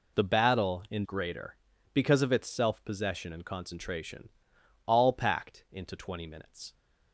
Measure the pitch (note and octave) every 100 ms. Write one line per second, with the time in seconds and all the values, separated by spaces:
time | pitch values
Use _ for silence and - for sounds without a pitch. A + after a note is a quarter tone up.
0 | _ - G2 A2 A#2+ A#2+ G2 F2+ F#2 G#2
1 | G2+ G2 F2 E2 - - _ _ _ C#3+
2 | C3 C#3+ C3 B2+ - - A2+ - - G2
3 | G2+ G2 F2 E2 F2 F#2 F2+ F2 - E2+
4 | - - - _ _ _ _ _ - A2+
5 | B2+ B2 A#2 E2 - - _ F#2+ F2+ F#2+
6 | - F2 E2 D#2 - - - _ _ _
7 | _